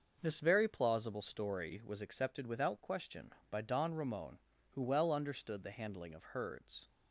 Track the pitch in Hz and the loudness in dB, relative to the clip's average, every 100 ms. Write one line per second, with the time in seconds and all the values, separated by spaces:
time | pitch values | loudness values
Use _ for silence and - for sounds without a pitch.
0 | _ _ 165 - 151 196 220 - 120 113 | _ _ -2 4 6 6 4 4 4 4
1 | 113 101 - - 104 95 80 98 113 104 | 2 -4 -6 -4 -2 -2 -4 -6 -6 -6
2 | 101 - 131 - 123 117 151 208 - 190 | -6 -2 -2 -2 -4 0 0 0 -4 -4
3 | - - - - _ 107 110 127 165 160 | -4 -12 -12 -18 _ -4 0 2 2 0
4 | 139 104 76 58 _ _ _ - 123 139 | -2 -2 -6 -12 _ _ _ -4 2 4
5 | 165 147 143 135 - 104 95 107 107 92 | 4 2 0 -4 -6 -6 -6 -6 -6 -6
6 | 87 80 - 131 101 65 - - - _ | -10 -12 -8 -4 -4 -6 -10 -14 -14 _
7 | _ | _